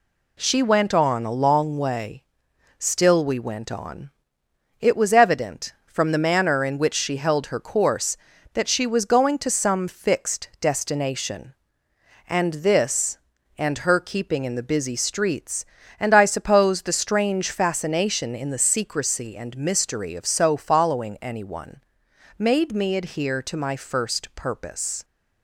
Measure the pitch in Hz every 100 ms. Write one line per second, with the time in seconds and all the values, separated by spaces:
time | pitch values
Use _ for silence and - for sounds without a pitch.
0 | _ _ _ _ - 262 240 208 208 180
1 | 143 120 117 123 139 151 151 147 139 117
2 | 107 131 _ _ _ _ _ _ - -
3 | 180 175 143 127 117 107 113 - 82 69
4 | 143 _ _ _ _ _ _ _ - 202
5 | 208 226 220 139 107 - - _ _ -
6 | 160 156 160 175 185 139 135 139 151 -
7 | - 135 156 147 139 120 - 214 175 113
8 | - - _ _ _ - 247 - 247 233
9 | 196 240 277 285 254 - 208 190 180 -
10 | - 175 - - - _ 156 139 - 143
11 | 135 131 - 101 131 _ _ _ _ _
12 | _ _ - 175 175 151 185 190 127 -
13 | - - _ _ _ - 151 143 - 180
14 | 175 202 190 147 131 120 123 151 127 120
15 | - - 202 139 - - - _ - -
16 | 214 214 202 - - 208 196 185 - -
17 | - 208 202 190 190 - 180 165 160 160
18 | 208 - 117 120 143 131 - 220 208 160
19 | 127 - 117 101 120 123 147 190 - 113
20 | 92 87 - - 165 151 - 156 170 131
21 | 110 104 127 117 98 82 - - _ _
22 | _ _ - - 214 285 320 208 196 190
23 | 175 - 139 131 - 156 139 135 - 131
24 | 117 - - - - 107 - - - -
25 | - _ _ _